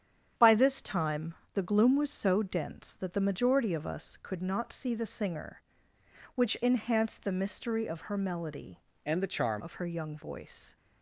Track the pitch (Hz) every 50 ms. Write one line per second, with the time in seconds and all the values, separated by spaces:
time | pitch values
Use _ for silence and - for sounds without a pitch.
0 | _ _ _ _ _ _ _ _ 233 226 220 208 254 277 - - - - - 185
1 | 160 151 151 151 156 165 165 - _ _ _ 196 180 - 208 208 220 254 269 285
2 | 294 285 - - - 196 185 208 214 185 - 190 143 143 - - - - - -
3 | 190 185 - 202 196 196 190 - 240 247 262 277 240 202 170 156 156 160 156 160
4 | - - - - - - 185 170 180 185 190 208 233 - - - - 247 233 214
5 | 233 - - - 214 185 170 151 - - - - _ _ _ _ _ _ _ _
6 | _ _ _ - - - _ - 247 214 - - - 247 247 220 - - 233 220
7 | 226 220 - - - 202 185 185 190 202 - - - 240 226 226 226 - 165 160
8 | - - 208 196 196 190 180 170 170 156 - 139 139 - 175 _ _ _ _ _
9 | _ 151 156 185 190 185 - - 135 117 107 104 101 - - - 180 175 170 165
10 | 156 156 151 151 - 147 139 - - - - - - - - _ _ _ _ _